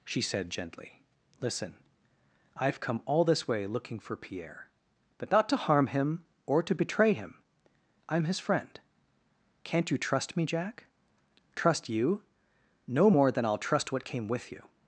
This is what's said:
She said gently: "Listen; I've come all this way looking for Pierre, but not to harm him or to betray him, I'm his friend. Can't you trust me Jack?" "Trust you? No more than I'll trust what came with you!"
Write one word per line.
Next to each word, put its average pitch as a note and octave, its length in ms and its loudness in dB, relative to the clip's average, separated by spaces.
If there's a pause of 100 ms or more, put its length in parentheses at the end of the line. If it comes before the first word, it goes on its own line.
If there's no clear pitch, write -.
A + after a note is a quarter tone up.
She - 180 -4
said G2 280 -4
gently: - 540 -10 (360)
"Listen; G#2+ 360 -6 (800)
I've C3+ 220 -2
come A2+ 260 -4
all D3+ 180 2
this D#3+ 240 2
way G#2 200 0
looking A2+ 320 -6
for - 160 -8
Pierre, E2 540 -12 (500)
but - 100 -8
not G#3+ 200 4
to C#4 60 2
harm C#3+ 320 4
him C#3+ 380 -2 (200)
or D3+ 180 2
to E3+ 120 0
betray G#3 380 2
him, G2+ 280 -8 (680)
I'm D#3+ 160 2
his F#3 140 -2
friend. - 400 -2 (840)
Can't E3+ 280 0
you B2 80 0
trust - 360 -2
me E3 100 0
Jack?" E3+ 420 -8 (680)
"Trust - 320 2
you? B2 360 0 (640)
No E3 240 6
more C#3 240 6
than A#2+ 120 0
I'll G#2+ 140 0
trust - 320 0
what C3 140 -4
came A2+ 240 -6
with A#2+ 240 -4
you!" F#2 160 -18 (180)